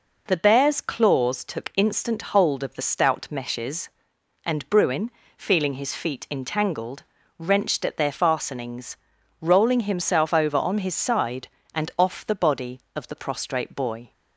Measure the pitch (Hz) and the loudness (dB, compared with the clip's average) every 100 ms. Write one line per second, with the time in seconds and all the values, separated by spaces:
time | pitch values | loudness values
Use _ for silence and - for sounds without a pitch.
0 | _ _ - 180 208 226 294 294 - - | _ _ -2 2 6 6 4 0 -6 2
1 | 220 151 123 131 - 151 - - 214 - | 4 4 2 -2 -6 -8 -4 0 0 0
2 | - 220 - 202 170 139 135 - - - | -4 -6 2 4 4 2 -6 -6 -6 2
3 | 143 - - 147 127 - 117 165 - _ | 2 2 -6 -8 -6 -6 -6 -8 -10 _
4 | _ _ _ _ - 156 - 208 151 135 | _ _ _ _ -4 -4 2 2 4 0
5 | 226 _ _ _ - 175 143 131 139 - | -4 _ _ _ 0 0 2 -4 -8 -6
6 | 175 131 - 139 131 208 208 135 113 139 | -6 -6 -8 -8 -4 -2 0 -2 -8 -12
7 | _ _ _ _ 165 202 - - 180 - | _ _ _ _ 0 0 0 -4 -4 0
8 | 147 - 170 160 - 123 120 120 - - | -2 2 2 2 -2 -6 -8 -10 -12 -16
9 | _ _ _ _ 165 185 233 254 202 180 | _ _ _ _ 4 4 6 2 0 -2
10 | - 170 156 160 156 143 170 208 185 170 | 0 0 2 2 2 0 -2 -2 -2 -2
11 | - 226 117 127 - _ _ 160 156 - | 0 0 -2 -4 -10 _ _ -6 -4 0
12 | 185 - - 208 165 135 123 127 _ - | 0 0 -6 2 2 2 -6 -10 _ -10
13 | - 151 - 131 - 131 123 - 127 110 | -10 -10 -6 -6 -4 -6 -6 -4 -4 -4
14 | 120 _ _ | -12 _ _